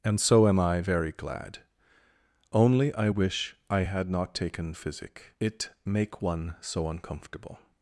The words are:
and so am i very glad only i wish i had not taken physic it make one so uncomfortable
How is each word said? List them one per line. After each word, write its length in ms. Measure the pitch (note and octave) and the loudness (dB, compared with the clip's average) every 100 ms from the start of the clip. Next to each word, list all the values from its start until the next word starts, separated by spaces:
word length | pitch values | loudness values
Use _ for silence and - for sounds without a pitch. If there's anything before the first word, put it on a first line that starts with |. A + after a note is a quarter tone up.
and 160 | A2 G#2 | 0 0
so 280 | - A#2 G#2+ | 6 8 8
am 120 | F#2+ | 6
i 220 | F2 F2 | 4 0
very 300 | F#2 E2+ D#2+ | 0 0 -2
glad 480 | - - C2 - - _ _ _ _ _ _ _ _ _ | -6 -10 -10 -12 -18 _ _ _ _ _ _ _ _ _
only 420 | G#2+ A#2+ B2+ C#3+ | 4 6 4 0
i 140 | - G#2+ | 0 0
wish 480 | G#2 F#2+ - - - _ | 2 0 -2 -8 -12 _
i 120 | G2 | -2
had 260 | F2+ F#2+ F#2 | 0 -2 -2
not 260 | F2+ F2+ | -2 -4
taken 400 | - F2 - E2 | -6 -6 -6 -8
physic 600 | D#2+ D#2 - - - - _ | -8 -10 -10 -16 -20 -20 _
it 300 | A2 - - _ | -4 -4 -14 _
make 380 | - G#2 G#2+ - | -4 -2 -2 -4
one 340 | F#2+ E2 E2 E2 | -4 -4 -6 -10
so 280 | - E2 D#2+ | -8 -4 -4
uncomfortable 720 | E2 - D2+ - - - - _ _ | -6 -10 -12 -12 -16 -16 -20 _ _